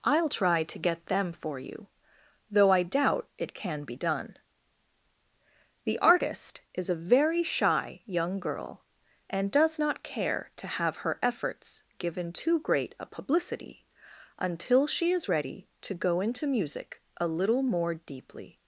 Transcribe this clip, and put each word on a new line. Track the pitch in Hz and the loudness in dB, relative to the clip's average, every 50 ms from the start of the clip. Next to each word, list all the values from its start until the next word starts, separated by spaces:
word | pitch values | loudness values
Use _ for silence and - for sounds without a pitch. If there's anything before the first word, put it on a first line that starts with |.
| - | 2
"I'll | 233 277 320 339 - | 2 2 2 2 0
try | - - 202 180 170 165 160 | -2 0 2 2 2 2 0
to | - - 170 | -4 -6 -2
get | 160 175 165 165 _ | -2 -2 -2 -2 _
them | - 185 196 196 175 | -2 0 0 0 -2
for | 160 - - 156 143 131 | -4 -6 -6 -6 -6 -4
you, | 131 - - - 202 _ _ _ _ _ _ _ _ _ _ _ _ _ | -8 -8 -10 -12 -14 _ _ _ _ _ _ _ _ _ _ _ _ _
though | 208 208 202 190 | 6 6 8 8
I | 190 185 | 6 4
doubt | 180 180 - 277 285 190 - - - _ _ | 2 2 0 2 2 4 2 0 -4 _ _
it | - 170 - _ | -8 -8 -8 _
can | - - 185 156 147 147 | -8 -4 -4 -4 -4 -6
be | - 120 | -8 -6
done. | 135 - 170 156 139 - - - - _ _ _ _ _ _ _ _ _ _ _ _ _ _ _ _ _ _ _ _ _ _ _ _ _ _ _ _ _ | -2 0 0 0 -2 -4 -10 -14 -20 _ _ _ _ _ _ _ _ _ _ _ _ _ _ _ _ _ _ _ _ _ _ _ _ _ _ _ _ _
The | 220 220 - | -4 -2 2
artist | - - - - - - - - - - - - _ _ - | 4 4 4 4 2 -2 -2 0 0 0 -2 -4 _ _ -6
is | - 180 - | -2 0 0
a | 175 160 165 175 | 0 -2 4 4
very | 233 269 294 320 330 339 330 | 4 4 6 2 0 -2 -2
shy | - - - 220 180 160 135 127 123 135 - _ | -2 -2 2 2 2 2 2 0 -4 -14 -16 _
young | - 185 170 165 175 190 196 | -4 -2 0 0 0 -2 -2
girl, | - 156 139 87 62 - - - _ _ _ _ _ _ _ _ _ - | -2 -4 -4 -4 -6 -10 -12 -16 _ _ _ _ _ _ _ _ _ -6
and | - 196 196 202 | -2 -2 -2 2
does | - 285 311 320 - - | 4 4 4 4 2 0
not | 302 302 285 - - | 0 -2 -2 -6 -10
care | - - 247 185 151 113 - - - _ | -10 -6 -4 -2 -2 -2 -4 -6 -6 _
to | - - | -8 -6
have | 175 - - 170 165 151 | -6 -4 0 0 0 -2
her | - - 170 - - | -2 -4 -4 -2 2
efforts | - 247 240 - - 139 - _ - - - - - _ _ _ | 0 0 0 0 -4 -4 -4 _ -4 -2 -2 -4 -8 _ _ _
given | - 175 165 180 175 170 175 | -4 -4 -2 -2 -6 -4 -4
too | - - 320 339 311 | -2 2 2 2 2
great | 311 - 165 143 131 - - - | 2 2 2 2 0 -2 -8 -12
a | - | -14
publicity | - - - 202 - 285 349 - - 143 - - - - - _ _ _ _ - - - - - - _ | -10 -10 -12 -2 0 2 2 2 2 0 -4 -8 -16 -16 -20 _ _ _ _ -20 -20 -20 -20 -20 -20 _
until | - - 180 170 170 - - 247 262 285 | -4 -4 -4 0 -2 2 4 4 4 4
she | 294 - - 330 339 | 2 -2 -2 0 0
is | 359 359 - | 0 0 0
ready | - 175 151 - - - - - _ _ _ | 0 0 -2 -2 -4 -10 -12 -16 _ _ _
to | - - 185 | -10 -8 -6
go | 175 - 185 170 175 | -2 0 0 0 0
into | 196 220 240 - 311 | 0 -2 -2 -2 -2
music | 285 269 233 165 143 - - - _ - _ _ _ _ | 0 0 0 0 0 -4 -6 -6 _ -18 _ _ _ _
a | - 175 | -4 -2
little | 170 160 165 190 202 233 262 269 | -2 0 0 0 0 2 0 0
more | 254 196 175 170 170 165 | 0 0 0 0 -2 -4
deeply. | 160 _ - 143 127 - - - 120 95 - _ _ _ | -6 _ -12 -12 -12 -12 -14 -14 -14 -14 -14 _ _ _